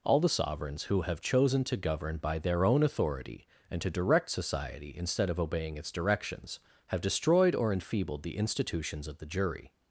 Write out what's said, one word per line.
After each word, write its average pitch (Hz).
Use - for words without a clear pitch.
All 123
the 170
sovereigns 73
who 98
have 82
chosen 131
to 120
govern 80
by 78
their 87
own 127
authority, 73
and 85
to 92
direct 92
society 71
instead 87
of 87
obeying 80
its -
directions, -
have 87
destroyed 175
or 110
enfeebled 90
the 82
institutions 80
of 73
the 78
jury. 78